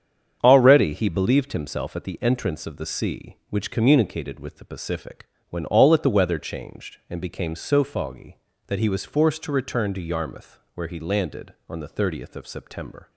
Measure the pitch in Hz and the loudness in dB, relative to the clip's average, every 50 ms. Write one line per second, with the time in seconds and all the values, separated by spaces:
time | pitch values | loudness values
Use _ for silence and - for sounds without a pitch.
0 | _ _ _ _ _ _ _ _ - 123 135 135 123 127 143 143 104 78 73 - | _ _ _ _ _ _ _ _ 6 6 8 8 10 8 8 8 6 2 0 -2
1 | - 101 82 95 95 101 131 143 131 - - 90 73 - - 73 67 73 - 87 | -2 0 2 2 2 4 2 2 2 0 -4 -4 -4 -4 -6 -6 -6 -6 -8 -8
2 | - 98 87 - - 117 127 127 - 95 78 - - - 71 - 78 - - - | -8 -8 -8 -2 0 0 0 2 0 -4 -4 -4 -8 -10 -8 -8 -8 -8 -6 -4
3 | 117 95 69 - - - - _ _ _ - 104 - - - 117 110 127 151 135 | -4 -4 -4 -6 -12 -18 -20 _ _ _ -4 -4 -4 -2 -2 2 4 6 6 4
4 | 104 - - 85 69 71 67 67 69 71 _ _ - _ 76 69 - - 90 85 | 4 0 -4 -8 -8 -8 -10 -10 -10 -12 _ _ -14 _ -14 -12 -6 -6 -6 -6
5 | - - - _ - _ _ _ _ _ - 85 78 - - 107 127 151 165 147 | -6 -14 -18 _ -20 _ _ _ _ _ -8 -6 -4 2 4 6 6 6 6 4
6 | - 135 101 101 92 82 85 80 - - - 69 58 50 - - - - - _ | 4 4 4 4 4 4 0 -4 -4 -8 -10 -10 -10 -12 -16 -16 -18 -18 -20 _
7 | _ _ 87 87 85 85 - - 92 80 80 - - - 143 143 143 143 - 98 | _ _ -8 -6 -6 -8 -6 -6 -4 -4 -6 -8 -2 0 0 0 0 0 -4 -6
8 | 78 65 65 55 50 - - _ _ _ _ _ _ _ 101 98 110 107 98 98 | -6 -6 -8 -14 -18 -20 -20 _ _ _ _ _ _ _ -4 -2 0 0 0 -2
9 | - - - 147 156 160 - - - - 143 135 131 - - 123 107 101 95 95 | -4 -2 2 2 2 2 2 -2 -8 -2 -2 -2 -4 -2 -4 -2 -2 -2 -4 -4
10 | 85 82 82 82 80 69 50 - - - - _ _ _ _ - 85 78 85 80 | -4 -4 -4 -4 -4 -6 -8 -14 -18 -20 -20 _ _ _ _ -8 -6 -6 -6 -8
11 | 76 85 101 104 92 73 64 55 - - - _ _ - 85 82 76 71 _ - | -4 -2 0 0 -2 -2 -6 -12 -14 -14 -20 _ _ -10 -10 -8 -8 -8 _ -2
12 | 104 95 80 67 64 - _ 73 - - - 71 - _ - - 78 60 - - | -2 -2 -2 -4 -10 -10 _ -14 -14 -10 -14 -14 -14 _ -12 -12 -12 -12 -14 -16
13 | - _ _ | -20 _ _